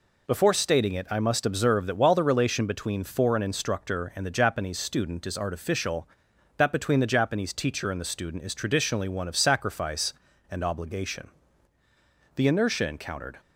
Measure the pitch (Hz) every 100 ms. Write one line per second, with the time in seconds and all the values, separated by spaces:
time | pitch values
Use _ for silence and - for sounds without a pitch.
0 | _ _ - 123 202 190 - 147 107 92
1 | 95 107 110 117 110 95 120 107 92 92
2 | 143 180 147 127 120 - 107 104 110 101
3 | 95 - 123 113 98 98 - 95 - 90
4 | 87 - 92 90 117 117 95 87 - 139
5 | 87 85 92 95 101 90 - 165 95 82
6 | - _ _ _ _ - 143 151 - 139
7 | 120 123 113 107 95 - 139 - 101 92
8 | 87 - 85 85 92 - 107 147 - 110
9 | 95 92 87 - 147 135 104 - 80 78
10 | - - _ _ _ 92 87 80 82 95
11 | 95 - - _ _ _ _ _ _ _
12 | _ _ _ - 135 175 233 - 85 78
13 | - 76 64 - _